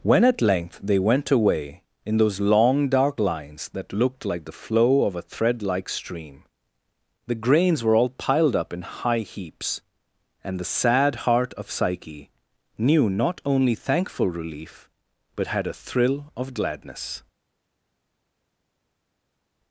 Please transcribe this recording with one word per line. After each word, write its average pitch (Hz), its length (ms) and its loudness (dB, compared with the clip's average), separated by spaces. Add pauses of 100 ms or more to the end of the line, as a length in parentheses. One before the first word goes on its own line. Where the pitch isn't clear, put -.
When 135 200 6
at 247 180 4
length 92 400 0
they 101 160 2
went 113 320 2
away, 90 540 2 (240)
in 107 100 0
those 107 220 2
long 117 500 4
dark 135 320 0
lines 76 540 -4
that 95 180 -8
looked 123 320 -2
like 87 220 -4
the 78 120 -12
flow 120 460 2
of 98 100 -2
a 87 80 -6
thread 117 400 -2
like 95 280 -4
stream, 80 540 -12 (840)
the 120 80 -2
grains 135 500 2
were 110 120 4
all 123 120 4
piled 139 480 0
up 85 160 -2
in 87 80 -6
high 117 460 -2
heaps, - 560 -10 (600)
and 95 160 -6
the 87 140 -6
sad 131 560 0
heart 123 260 2
of - 160 -12
Psyche 85 600 -4 (480)
knew 127 320 4
not 117 340 0
only 135 300 2
thankful 135 560 -2
relief, 82 580 -10 (480)
but 98 120 -4
had 98 200 -4
a 85 60 -6
thrill 135 600 -2
of 131 200 -8
gladness. - 680 -8 (2500)